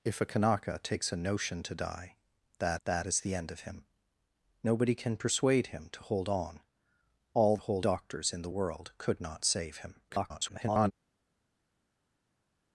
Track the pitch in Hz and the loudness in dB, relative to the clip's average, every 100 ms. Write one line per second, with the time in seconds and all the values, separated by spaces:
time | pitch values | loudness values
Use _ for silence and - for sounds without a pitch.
0 | 113 - 104 113 110 104 - 80 - 92 | -2 0 0 4 4 4 0 -8 -4 -2
1 | - 90 90 101 - 87 87 87 85 85 | -2 -2 0 0 -2 -6 -8 -6 -6 -6
2 | 90 _ _ _ _ _ 90 82 - 87 | -12 _ _ _ _ _ -2 0 0 -2
3 | 92 - 101 92 82 85 - 80 _ _ | 0 -2 -2 -4 -4 -10 -10 -12 _ _
4 | _ _ _ _ _ _ 113 113 120 120 | _ _ _ _ _ _ 0 4 2 2
5 | 120 110 117 - 131 131 110 78 80 - | -2 0 0 2 4 4 2 -8 -12 -16
6 | - 101 92 98 80 82 _ _ _ _ | -2 -2 0 0 -2 -10 _ _ _ _
7 | _ _ _ 123 107 104 - 98 101 92 | _ _ _ 6 6 4 0 2 2 0
8 | _ - - 90 87 95 92 78 87 _ | _ -4 -4 -4 -4 -2 -2 -4 -12 _
9 | - 101 82 78 - 101 80 - - - | -2 0 -4 -2 0 0 -4 -8 -14 -16
10 | _ 98 98 80 - 98 113 107 104 _ | _ -4 -2 -6 -8 -4 0 4 2 _
11 | _ _ _ _ _ _ _ _ _ _ | _ _ _ _ _ _ _ _ _ _
12 | _ _ _ _ _ _ _ | _ _ _ _ _ _ _